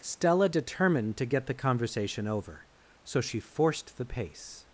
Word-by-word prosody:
Stella 180 +3 +4
determined 160 - +1
to 130 - -1
get 135 +1 0
the 135 - -2
conversation 115 -5 -1
over, 105 -3 -5 0.4
so - - 0
she 115 - -3
forced 155 +7 0
the 125 - -5
pace. 120 - -9
125 Hz, 150 wpm, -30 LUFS, 110-155 Hz, 0.4 s, Stella